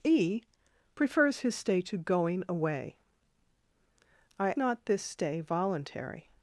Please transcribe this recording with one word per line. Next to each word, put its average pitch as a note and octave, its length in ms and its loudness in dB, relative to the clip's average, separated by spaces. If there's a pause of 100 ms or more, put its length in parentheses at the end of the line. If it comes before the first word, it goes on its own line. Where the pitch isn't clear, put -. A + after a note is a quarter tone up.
E, A#3 380 4 (540)
prefers C#4+ 460 2
his A#3+ 120 0
stay F#3+ 280 0
to F#3 140 -8
going F3+ 540 0
away. D#3 460 -4 (1400)
I G3 180 2
not B3+ 300 0
this G3 160 2
stay D#3+ 400 -4
voluntary? E3 880 -4 (120)